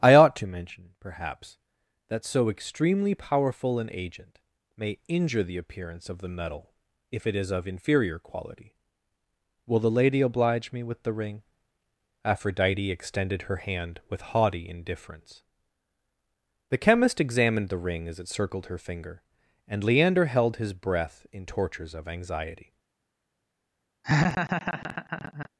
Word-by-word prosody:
I 125 +2 +13
ought 155 -1 +12
to 105 - -6
mention, 90 0 -12
perhaps, - - -10 0.5
that 110 0 -5
so 125 -5 +2
extremely 185 - +1
powerful 135 -6 0
an 115 -1 -4
agent 90 -1 -10 0.4
may 105 -2 -5
injure 170 -11 +1
the 90 0 -8
appearance 85 -1 -11
of 90 -1 -9
the 90 -1 -9
metal 85 -4 -9 0.4
if - - -6
it 110 - 0
is 100 -1 -2
of 90 -1 -3
inferior 95 - +1
quality. 85 - -13 0.9
Will 115 -1 +3
the 115 0 +3
lady 135 +4 +5
oblige 120 -2 +2
me 125 - -7
with 120 0 -8
the 115 - -2
ring?" 105 -1 -7 0.8
Aphrodite 95 0 +1
extended 95 0 -4
her 100 - -4
hand 85 -3 -6
with - - -7
haughty 100 -7 +1
indifference. 85 -2 -12 1.3
The 130 - +1
chemist 235 -1 +6
examined 115 - +3
the 95 - -3
ring 85 -2 -5
as 85 0 -10
it 90 0 -11
circled 95 -2 -4
her 90 0 -8
finger, 85 -3 -11 0.5
and 100 -1 -4
Leander 170 - +6
held 120 -5 +2
his 110 -4 -4
breath 85 -3 -3
in 95 -3 -14
tortures 80 -2 -5
of 80 +1 -12
anxiety. 85 -2 -8
100 Hz, 135 wpm, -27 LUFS, 90-120 Hz, 1.3 s, I